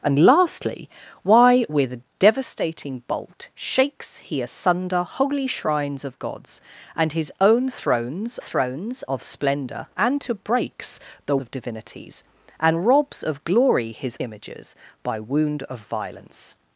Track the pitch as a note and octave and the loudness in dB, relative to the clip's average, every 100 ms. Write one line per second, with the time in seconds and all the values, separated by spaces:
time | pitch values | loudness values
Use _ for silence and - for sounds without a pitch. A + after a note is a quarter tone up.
0 | - C#3 F3+ D#4 F4+ - A3 - D#3 - | 2 6 8 8 4 0 -6 -6 -14 -18
1 | - - F3+ A3+ B3 B3 - D3+ C3 B2 | -20 -8 4 6 8 4 2 0 0 -4
2 | _ _ F#3+ A#3 B3+ - E3+ E3 C#3+ B2+ | _ _ 4 4 -8 -4 -4 -4 -10 -10
3 | - G#2 G2+ - - - - - C#4+ _ | -6 -6 -6 -16 -18 -12 -2 0 0 _
4 | - - - C#3 A#2 - F3+ F3 F#3 F3+ | -18 -18 -6 -4 -4 -2 0 0 0 -2
5 | F3 - C4+ C#4+ C4 - E3 D3+ C#3+ C#3 | -2 -2 0 0 -4 -4 -2 0 -2 -4
6 | C#3 _ A#2 A2+ - - - - - - | -8 _ -8 -8 -14 -20 -20 -20 -12 -2
7 | D#3+ D#3 D3+ - G3 A#3+ C4 - D#3 B2 | 0 0 -4 2 4 4 0 -4 0 0
8 | A#2+ E3 A#3 - - D#3+ B2+ C3+ G#3 B3+ | 0 -6 -6 -8 -4 -2 -2 -4 -8 -8
9 | - C3 - - C#3 C#3+ C3 A2 - - | -6 -6 -6 -2 -2 -2 -4 -8 -10 -2
10 | A3 C#4+ - G#3 - A#3+ D3 - - - | 0 0 -4 -6 -2 -2 -2 -8 -14 -14
11 | - - - C#3 B2+ C3 A#2+ A2 - G2+ | -20 -12 0 0 0 -8 -6 -8 -12 -14
12 | G2 - _ _ - _ D#3+ E3 G3+ C#4+ | -14 -16 _ _ -20 _ 2 2 4 4
13 | C#4+ - - C#3+ - G#3 C4+ D#3 A2+ A2+ | 2 -4 -4 -4 0 2 4 2 0 -6
14 | B2+ - B2 G#2+ - - - - - _ | -8 -6 -8 -8 -14 -12 -14 -18 -20 _
15 | B2 A2 G#2+ C#3+ D3+ D3 - A#2+ G2+ A2 | -6 -4 -2 0 2 -2 -6 -12 -6 -6
16 | G2 F#2+ G2 - - - _ | -6 -10 -18 -16 -16 -18 _